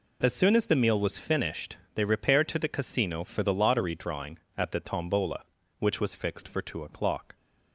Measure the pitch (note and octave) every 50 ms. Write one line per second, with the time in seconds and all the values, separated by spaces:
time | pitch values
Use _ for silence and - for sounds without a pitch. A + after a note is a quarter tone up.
0 | _ _ _ _ - B2 - - F3+ G3 A3 A#3 - - D#3+ C3+ A#2+ A2+ A2 G#2
1 | G2+ G2 - - - - D#3+ D3+ - - - - - - - - - _ _ G#2+
2 | G#2 G2+ G#2+ - - - C3+ C#3+ D#3 - - D#3+ D#3+ D3+ - - C3 - - C3
3 | G#2+ F2+ E2 D#2+ F2 - - - G2 G2+ F#2+ G2 G#2 A2+ B2+ B2+ G2+ F2 E2 -
4 | - F2+ D#2 C#2+ C#2+ D2 D2+ - _ _ _ - F#2 - - - - - G#2+ F2+
5 | E2+ F2 G2+ G2+ G2 E2 D2 - - _ _ _ _ _ _ _ G2+ G#2 - -
6 | G#2+ G2 - - - - - - - - - F#2+ - - - E2+ D2+ D2+ - -
7 | G#2 G2 D#2 C#2 - _ - _ _ _ _ _ _ _